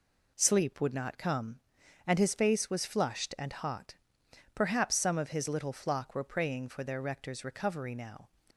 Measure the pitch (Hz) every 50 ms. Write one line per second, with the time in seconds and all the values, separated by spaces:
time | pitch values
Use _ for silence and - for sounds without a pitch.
0 | _ _ _ _ _ _ _ - - - 208 202 170 135 _ - 147 139 127 135
1 | 127 127 - - - 180 151 127 113 113 117 - _ _ _ _ - - - _
2 | _ 180 180 170 202 190 - - 220 214 220 208 - - 190 175 - - - 214
3 | 170 123 107 - - - - - 143 139 - - - 151 123 - - - - _
4 | _ _ _ _ _ _ - - - _ _ - 214 175 214 254 - - - -
5 | - 185 170 160 151 - 160 156 139 151 147 156 147 139 131 - - 160 147 131
6 | 127 - - 139 135 - - 175 165 147 131 127 127 123 - - 135 135 131 131
7 | 135 139 135 - - 135 127 - - 131 _ - - 208 175 151 131 123 120 120
8 | 117 110 107 - - _ _ _ _ _ _